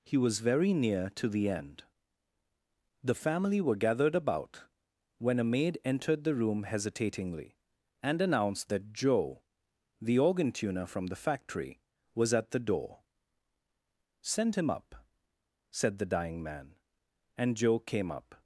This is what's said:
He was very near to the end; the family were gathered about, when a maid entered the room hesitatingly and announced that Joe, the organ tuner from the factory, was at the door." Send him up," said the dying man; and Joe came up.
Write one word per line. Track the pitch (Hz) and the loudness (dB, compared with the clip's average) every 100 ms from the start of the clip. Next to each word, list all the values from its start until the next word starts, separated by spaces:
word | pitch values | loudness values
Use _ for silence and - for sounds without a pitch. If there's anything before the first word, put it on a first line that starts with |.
He | - 143 | 0 2
was | 123 104 | 2 2
very | 117 135 196 | 2 2 2
near | 175 117 98 95 | 2 2 2 -2
to | - 120 | -2 -2
the | 104 101 | 2 0
end; | 87 71 67 - _ _ _ _ _ _ _ _ _ _ _ | -2 -6 -16 -20 _ _ _ _ _ _ _ _ _ _ _
the | 127 | -4
family | 117 156 165 196 202 | 0 0 0 0 2
were | 156 | 2
gathered | 101 110 117 151 | 2 2 4 2
about, | 175 143 78 - - - _ _ _ _ _ | 2 0 -2 -6 -16 -20 _ _ _ _ _
when | 117 123 | 0 2
a | 117 123 165 | 2 2 0
maid | 165 | -2
entered | 135 131 - 151 | -4 -2 0 0
the | 151 | 0
room | 135 110 104 | 2 0 0
hesitatingly | 101 107 104 - 110 - 92 80 - _ _ _ _ _ | -2 -4 -4 -2 -4 -2 -6 -6 -10 _ _ _ _ _
and | 131 165 | -4 0
announced | 185 135 101 98 - | 2 2 2 -2 -4
that | 104 104 | -4 -4
Joe, | 107 135 117 71 67 _ _ _ _ _ _ | -2 2 4 2 -6 _ _ _ _ _ _
the | 113 123 | 0 4
organ | 156 190 135 | 4 4 0
tuner | - 104 92 90 | 0 -4 -2 -4
from | 98 90 | -6 -6
the | |
factory, | 90 - 139 - 90 67 - _ _ _ | -4 -4 -4 -6 -8 -8 -12 _ _ _
was | 113 117 | 0 2
at | 113 110 | 2 2
the | 127 | -4
door." | 113 87 60 - _ _ _ _ _ _ _ _ _ _ _ _ | 0 -2 -2 -14 _ _ _ _ _ _ _ _ _ _ _ _
Send | - - 226 | -4 0 0
him | 202 156 | 2 0
up," | - _ - _ _ _ _ _ _ _ | -2 _ -20 _ _ _ _ _ _ _
said | - 117 98 | -2 -2 0
the | 98 | -2
dying | 90 85 82 | 0 -2 -6
man; | 78 73 67 - _ _ _ _ _ - | -8 -10 -14 -20 _ _ _ _ _ -2
and | 123 | -2
Joe | 113 117 113 | 2 2 2
came | - 110 92 | 0 -4 -4
up. | 69 _ - | -6 _ -20